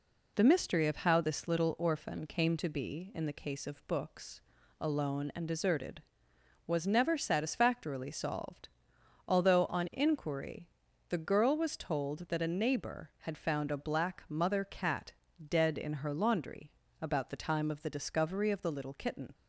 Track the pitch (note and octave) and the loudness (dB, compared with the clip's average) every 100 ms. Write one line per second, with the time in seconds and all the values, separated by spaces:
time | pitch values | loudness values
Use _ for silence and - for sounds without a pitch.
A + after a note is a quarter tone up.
0 | _ _ _ - A#3 F4+ - E3+ D3+ D#3 | _ _ _ 4 6 6 4 2 2 2
1 | F#3 E3 D#3 - - E3 E3 - E3+ D#3 | 4 4 4 -4 -2 0 0 2 0 0
2 | - - D#3 - E3 E3 E3+ D3+ G2+ D3+ | -4 -8 -6 0 2 2 -2 -4 -4 -6
3 | F#3+ - D#3 - D3 C#3 - C#3+ - D#3 | -8 -4 -4 -4 -6 -6 -8 -10 -4 -4
4 | D#3 - - - _ _ _ _ D#3 D3 | -4 -12 -16 -16 _ _ _ _ -2 0
5 | C#3+ C#3 D3 - E3 E3 G3 D#3 - - | 0 -2 -4 -4 -4 0 0 0 -2 -10
6 | _ _ _ _ _ _ - E3 E3+ A3 | _ _ _ _ _ _ -2 0 4 2
7 | C4 D#4+ - D#3 D3+ - A#3+ A#3+ D#3 C3+ | 4 0 2 0 0 4 4 4 -4 -6
8 | C3+ - C3+ F#2+ - - - _ _ _ | -6 -6 -4 -4 -8 -12 -20 _ _ _
9 | - _ - F#3 F#3 F3+ F3 F3+ F3 - | -20 _ 2 4 6 6 4 -2 -4 0
10 | D4 D4+ D#3+ C#3 C2 - F3 _ _ _ | 2 2 -2 -6 -6 -10 -16 _ _ _
11 | _ E3+ D#3+ G3+ A#3+ D4+ D#4+ - - D3+ | _ -4 2 4 4 2 -2 -4 -4 -2
12 | C#3+ D3+ F3 E3+ E3 F3+ A#3 B3+ - D2 | -2 -6 -4 -2 0 0 0 0 -2 -10
13 | - _ - D#3 - D3 D3 C#3+ D3+ D#3 | -12 _ -8 -4 -2 -2 0 -2 0 0
14 | F3+ - - D#3 F3 G3 F#3+ - F3 B2+ | 0 -4 -6 0 0 0 -2 -2 -2 -2
15 | - - _ - D3+ E3 D#3+ D3+ D3 D3+ | -6 -20 _ -20 -2 2 2 0 -4 -2
16 | D3 D3 G#3+ G#3 - - D3 _ _ _ | -2 0 2 2 -2 -12 -16 _ _ _
17 | D#3 C#3+ C3 F3+ - D#3 D3+ D3 D#3+ D3 | -2 -2 -2 -6 -2 0 0 -2 -4 -6
18 | - D#3+ D#3+ F#3+ G#3+ G3+ F3 C#3+ C3 C#3+ | -4 0 0 0 0 0 -2 -4 -8 -4
19 | B3 - B2+ - | -6 -4 -10 -12